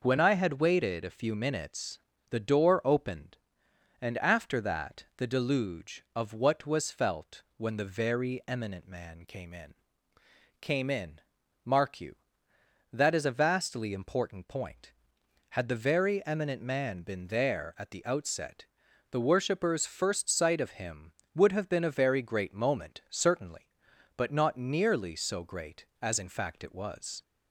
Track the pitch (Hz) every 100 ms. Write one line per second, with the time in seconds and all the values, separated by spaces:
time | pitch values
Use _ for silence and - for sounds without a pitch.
0 | 127 131 175 196 185 139 160 180 107 85
1 | 87 - 113 107 127 110 76 - - -
2 | _ _ _ 117 104 143 170 185 131 147
3 | - 82 78 _ _ _ _ _ _ _
4 | 120 117 160 220 - 127 104 80 71 -
5 | - - 123 131 123 139 101 82 - -
6 | _ 117 113 110 135 160 147 151 - -
7 | 113 80 - - _ _ 110 107 98 98
8 | 113 120 127 127 - 123 107 92 95 90
9 | 85 82 85 101 87 87 76 - _ _
10 | _ _ _ _ _ _ - 139 131 131
11 | 87 78 _ _ _ _ 120 135 - -
12 | 78 - _ _ _ _ _ _ _ 117
13 | 147 160 143 120 160 185 - 120 110 98
14 | 95 127 117 98 - 139 92 - - _
15 | _ _ _ _ _ - 120 120 123 170
16 | 190 202 151 156 147 131 120 135 135 90
17 | 85 92 90 113 135 92 78 - 104 92
18 | 117 143 - - 76 - - _ _ _
19 | _ 127 120 185 - 190 170 165 - -
20 | 190 202 - - 165 165 123 - 90 78
21 | 78 _ _ 147 202 196 185 175 165 143
22 | 131 135 120 110 98 98 123 147 73 -
23 | _ - 170 180 90 80 _ _ _ _
24 | _ - 123 151 156 127 123 151 220 165
25 | 90 80 - 90 87 90 78 - - _
26 | 113 110 90 - 92 - - 92 101 -
27 | - - _ _ _